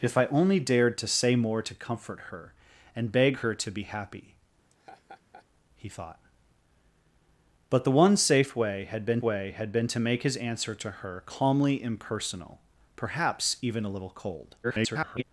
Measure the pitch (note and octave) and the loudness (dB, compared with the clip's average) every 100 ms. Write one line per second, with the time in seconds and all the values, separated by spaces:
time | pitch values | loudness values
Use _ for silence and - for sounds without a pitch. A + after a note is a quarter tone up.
0 | A#2+ - B2 C#3+ F#3 G3 C3 B2 A#2+ A#2+ | 2 2 4 4 4 2 4 4 4 2
1 | G#2+ - B2 B2 A2+ A2 - - - A2 | -2 0 4 4 2 -2 -4 -12 -8 -8
2 | - F#2 - F2+ E2+ _ _ - - A#2 | -8 -14 -14 -16 -16 _ _ -20 -14 -6
3 | A#2 B2 C3+ - A#2 G#2 - G#2 G2 G#2+ | 0 4 4 4 -2 -2 -6 -6 -8 -8
4 | G2+ G2 - _ _ _ _ _ - - | -10 -14 -20 _ _ _ _ _ -20 -20
5 | _ - _ - _ _ _ _ G#2 - | _ -20 _ -20 _ _ _ _ -16 -12
6 | E2 - _ _ _ _ _ _ _ _ | -14 -16 _ _ _ _ _ _ _ _
7 | _ _ _ _ _ _ _ C3 C#3 C3+ | _ _ _ _ _ _ _ 2 4 6
8 | F#3 G3+ - C3+ C#3 A#2+ G#2+ G2 G2 A2 | 8 6 6 4 4 0 -2 -2 -6 -6
9 | G#2+ A#2 A#2 G2+ G2 F#2+ A2 A2 A#2+ B2 | 0 0 2 0 -4 -6 -2 0 0 0
10 | A#2 A#2+ D3 B2 A#2 A2+ - G#2 A2 G2+ | 0 0 0 -2 -6 -6 -6 -6 -10 -10
11 | G2 F2+ - - C3+ C#3 C#3+ C#3 A#2 A2 | -10 -12 -14 0 2 4 2 0 -4 -8
12 | - G#2+ - F#2 C#2+ - _ _ _ - | -4 -4 -4 -8 -12 -20 _ _ _ -8
13 | A2+ C#3+ D#3+ - - - B2 A2 G#2 G2 | -6 -2 -2 0 -4 -2 -4 -2 -4 -6
14 | F#2 - G2+ D#2+ - - A#2+ G#2+ A2 A#2+ | -10 -10 -10 -10 -14 -8 -4 0 0 -2
15 | D#3+ - - | -4 -6 -6